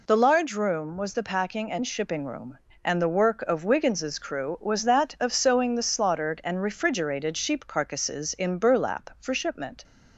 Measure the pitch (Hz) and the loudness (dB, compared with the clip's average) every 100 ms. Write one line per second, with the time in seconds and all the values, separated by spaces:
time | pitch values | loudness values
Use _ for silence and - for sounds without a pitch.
0 | - 220 247 320 302 208 208 160 156 175 | 4 6 6 6 2 0 0 0 -4 -6
1 | 202 240 214 190 185 220 220 226 247 - | -4 -4 -2 -2 -2 -4 -4 -4 -4 -4
2 | 202 160 139 117 117 127 _ - - 175 | -4 -4 -4 -8 -12 -16 _ -6 0 2
3 | 170 180 220 220 - 165 180 294 302 185 | 2 4 2 2 -2 -2 2 4 4 0
4 | 156 - - 139 135 175 208 214 220 254 | -4 -8 -6 -4 -4 -6 -2 0 4 4
5 | 302 - 247 - 262 247 247 240 233 - | 2 -2 -2 2 2 4 2 0 -2 0
6 | 202 160 156 160 - 185 202 208 339 226 | 0 2 -2 -4 -4 -2 -2 0 0 0
7 | 151 139 156 160 - 302 - 156 143 143 | -2 -2 -2 -4 -2 -4 -2 -4 -2 -4
8 | - 139 151 - 185 180 226 254 120 78 | -6 -6 -8 -4 -4 2 4 4 2 -4
9 | - - - 262 339 - 135 - - _ | -8 -12 -6 -4 -4 -6 -10 -10 -20 _
10 | - | -20